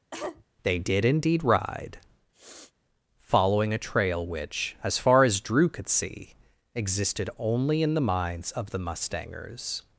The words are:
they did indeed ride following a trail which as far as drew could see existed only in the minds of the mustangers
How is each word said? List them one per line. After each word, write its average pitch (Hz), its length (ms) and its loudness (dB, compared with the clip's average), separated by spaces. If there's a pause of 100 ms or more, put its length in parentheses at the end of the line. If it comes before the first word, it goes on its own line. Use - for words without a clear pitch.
(600)
they 92 160 0
did 95 280 0
indeed 160 360 2
ride - 560 0 (1200)
following 104 540 2
a 107 60 -2
trail 90 460 0
which 80 580 -6
as 101 160 -2
far 131 240 8
as 107 160 4
drew 143 280 4
could - 220 -6
see - 460 -4 (400)
existed 101 540 -2 (100)
only 131 440 2
in 156 120 2
the 160 60 2
minds 90 500 0
of 110 200 -6
the 98 80 -4
mustangers 85 1040 -8 (160)